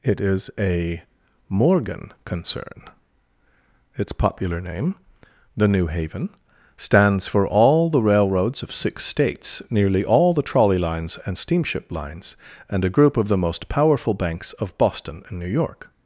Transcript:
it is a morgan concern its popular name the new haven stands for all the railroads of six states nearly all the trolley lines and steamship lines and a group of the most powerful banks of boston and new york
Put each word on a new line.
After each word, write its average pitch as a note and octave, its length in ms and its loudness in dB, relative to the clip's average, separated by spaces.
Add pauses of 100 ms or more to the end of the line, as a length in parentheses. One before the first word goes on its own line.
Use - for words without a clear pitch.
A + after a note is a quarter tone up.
it G#2 160 0
is G2 380 0
a F2 460 -2 (440)
morgan A2+ 640 0 (140)
concern - 640 -8 (1040)
its - 160 -4
popular F2+ 480 -2
name F#2 360 -4 (600)
the G#2 120 4
new F#2+ 200 2
haven E2+ 420 -6 (460)
stands G2+ 520 2
for G2 200 0
all D3 440 4
the D3 100 2
railroads G#2 640 2
of - 80 -12
six - 340 -4
states - 640 -2
nearly G2 340 2
all E3+ 300 4
the D#3 80 0
trolley G#2 380 2
lines E2 480 -4
and F#2 100 -4
steamship - 540 -2
lines D#2 440 -8 (320)
and F#2+ 160 0
a F#2 120 0
group C#3+ 200 6
of G#2+ 120 0
the G#2 100 2
most F2 320 -2
powerful C#3+ 460 0
banks F2 380 -4
of - 260 -8
boston F2+ 500 -2
and F#2+ 80 -10
new F2 160 -6
york - 380 -4 (140)